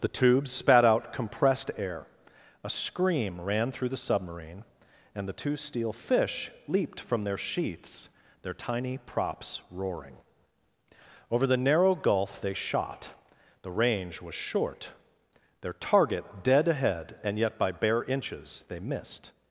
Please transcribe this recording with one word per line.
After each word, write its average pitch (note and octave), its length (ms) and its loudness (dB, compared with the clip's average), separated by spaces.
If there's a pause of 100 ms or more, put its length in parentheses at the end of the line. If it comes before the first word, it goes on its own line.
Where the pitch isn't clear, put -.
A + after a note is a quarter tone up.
The A2+ 60 0
tubes C3 440 4
spat B2 320 6
out A2+ 300 4
compressed C3 640 0
air; F#2 300 -6 (560)
a - 80 -6
scream C3 680 0
ran G#2+ 320 0
through B2+ 180 -2
the B2+ 140 -4
submarine; F2 600 -2 (500)
and G2+ 160 -4
the F#2+ 100 -8
two D3 160 -2
steel A2+ 380 -4
fish - 560 0 (180)
leaped F3+ 320 0
from A2 240 -2
their G2+ 140 -2
sheaths, - 720 -6 (320)
their F2+ 140 -6
tiny B2+ 420 -4
props - 720 -4
roaring. F2 480 -6 (1120)
Over A#2+ 160 2
the B2+ 100 4
narrow D3+ 380 4
gulf A2 480 0
they G2 140 -2
shot; - 560 -4 (500)
the F#2+ 80 -10
range F#2+ 540 0
was E2+ 100 -10
short, - 600 -4 (680)
their F2+ 120 -6
target A#2 520 2 (160)
dead C#3 260 6
ahead A#2+ 560 0
and G#2 140 -2
yet A2 220 0
by F#2+ 120 2
bare A2 340 2
inches A2+ 640 -6
they F2 100 -8
missed! A2+ 500 -8 (220)